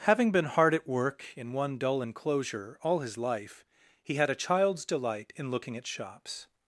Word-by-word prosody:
Having 220 +2 +6
been 180 -4 +5
hard 160 +2 +6
at 160 - +1
work 130 +1 -1
in 120 -2 -10
one 140 0 -2
dull 130 +1 +1
enclosure 120 -3 -3
all 170 +1 +2
his 115 -5 -7
life, 115 -4 -4 0.4
he 150 - -4
had 145 -1 +4
a - - +1
child's 185 -2 +2
delight 110 -5 -3
in 135 -4 -7
looking 125 -1 -4
at 125 - -8
shops. - - -8
135 Hz, 190 wpm, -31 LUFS, 120-160 Hz, 0.4 s, Having